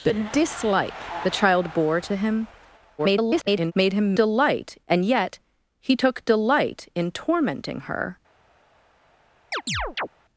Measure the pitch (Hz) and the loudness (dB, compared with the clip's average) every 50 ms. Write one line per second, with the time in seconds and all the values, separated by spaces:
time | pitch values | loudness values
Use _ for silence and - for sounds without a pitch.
0 | - 240 226 214 220 208 - 285 339 - - - - 214 196 180 131 - - - | 2 0 0 0 -4 -2 0 0 0 0 -2 -2 0 2 2 2 0 -2 -6 -12
1 | - - - - - 185 - - 214 190 180 180 180 170 - 170 156 156 160 175 | -12 -10 -10 -4 -4 -4 0 2 4 4 4 4 2 0 0 0 2 2 0 0
2 | - - 202 190 202 220 220 220 226 - - - - - - _ _ _ _ - | -2 -2 -2 -2 0 0 0 -2 -2 -6 -10 -20 -20 -20 -20 _ _ _ _ -2
3 | 151 202 196 208 226 226 294 339 - - 202 190 165 165 - 190 190 196 196 208 | 0 2 2 2 2 2 0 0 0 0 0 0 0 0 2 2 2 2 2 2
4 | 208 202 190 175 - 214 214 233 285 269 147 - - - - - _ - 175 175 | 0 2 2 2 2 2 2 2 2 2 0 -2 -6 -12 -20 -20 _ 0 0 2
5 | 185 208 254 233 190 - - - _ _ _ _ _ _ _ _ _ - 262 240 | 2 2 2 0 0 -2 -6 -14 _ _ _ _ _ _ _ _ _ 0 0 2
6 | 254 262 247 - _ - 226 220 214 226 285 294 156 - - - - - _ 175 | 2 0 0 0 _ 2 2 2 4 2 2 2 0 -2 -4 -10 -20 -8 _ -4
7 | 170 175 - - - - 330 339 302 185 139 - - - - - 139 - - - | -4 -4 -4 -4 -2 0 0 2 2 0 -2 -4 -8 -8 -10 -10 -8 -6 -4 -4
8 | - - 185 _ _ _ _ _ _ _ _ _ _ _ _ _ _ _ _ _ | -4 -6 -8 _ _ _ _ _ _ _ _ _ _ _ _ _ _ _ _ _
9 | _ _ _ _ _ _ _ _ _ _ - - - - - - 679 480 285 - | _ _ _ _ _ _ _ _ _ _ -10 -10 -8 -6 -6 -6 -6 -6 -8 -8
10 | 659 - _ _ _ _ _ | -10 -10 _ _ _ _ _